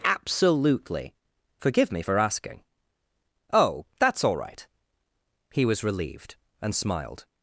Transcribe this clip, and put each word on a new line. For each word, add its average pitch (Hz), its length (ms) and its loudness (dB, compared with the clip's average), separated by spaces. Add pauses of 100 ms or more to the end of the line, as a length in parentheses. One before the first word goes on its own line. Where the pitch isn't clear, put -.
'Absolutely. 147 1080 0 (460)
Forgive 185 320 2
me 87 100 -4
for 98 200 0
asking.' - 440 -4 (880)
'Oh, 95 340 2 (140)
that's - 240 2
all 101 140 2
right.' - 300 -12 (840)
He 135 140 2
was 110 180 0
relieved, 92 520 -4 (260)
and 107 140 -2
smiled. 78 500 -4 (180)